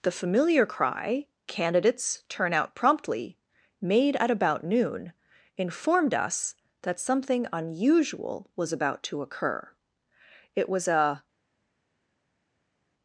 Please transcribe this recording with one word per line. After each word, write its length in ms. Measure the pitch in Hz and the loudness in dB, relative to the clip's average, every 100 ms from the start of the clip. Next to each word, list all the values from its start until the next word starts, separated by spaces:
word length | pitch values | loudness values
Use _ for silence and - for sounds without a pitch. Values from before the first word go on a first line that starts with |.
The 80 | 180 | -2
familiar 540 | - 180 208 330 311 | -2 0 2 4 4
cry, 600 | 208 - 131 - - 262 294 _ | 2 0 -2 0 -4 -4 -6 _
"Candidates, 760 | - - 170 175 208 254 - - _ | -10 -2 2 4 4 2 -6 -6 _
turn 260 | - 180 | -4 0
out 200 | 160 - | 0 -2
promptly," 640 | - 247 302 - 113 123 - _ _ _ _ | 2 2 2 -2 -4 -6 -14 _ _ _ _
made 360 | 175 214 285 | 2 4 4
at 160 | - - | 2 0
about 320 | 220 175 151 | 2 2 0
noon, 500 | 165 233 180 92 170 - _ - _ - | 0 0 0 -4 -10 -16 _ -20 _ -6
informed 580 | 180 - - 359 294 | -6 -2 2 2 2
us 400 | 135 101 - - - _ _ | 0 -2 -4 -8 -12 _ _
that 180 | 190 175 | -6 -4
something 480 | - 269 262 247 233 | -2 -2 0 -2 -2
unusual 960 | 165 160 160 240 339 294 - 58 - - - | -4 -6 0 4 4 2 -4 -8 -8 -10 -6
was 160 | 156 | -4
about 300 | 151 143 - | 0 -2 -2
to 160 | - 147 | -8 -8
occur. 500 | 139 - 151 - - _ _ _ _ _ - - _ - | -8 -4 -4 -4 -10 _ _ _ _ _ -20 -20 _ -4
It 140 | - | 0
was 180 | 185 175 | 0 2
a 340 | 165 147 143 _ _ _ _ _ _ _ _ _ _ _ _ _ _ _ _ _ _ | 2 2 0 _ _ _ _ _ _ _ _ _ _ _ _ _ _ _ _ _ _